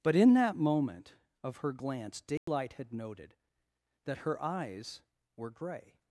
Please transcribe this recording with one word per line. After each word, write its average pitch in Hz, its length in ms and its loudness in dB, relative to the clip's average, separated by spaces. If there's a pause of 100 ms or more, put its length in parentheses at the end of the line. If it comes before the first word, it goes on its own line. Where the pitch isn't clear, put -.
But 156 120 4
in 233 180 10
that 240 220 4
moment 151 600 0 (280)
of 127 140 -8
her 143 140 -4
glance 127 500 -8
Daylight 143 520 -6
had 120 200 -12
noted 110 420 -12 (680)
that 139 140 -6
her - 220 -4
eyes 147 600 -8 (360)
were 113 140 -10
gray. 160 460 -12 (120)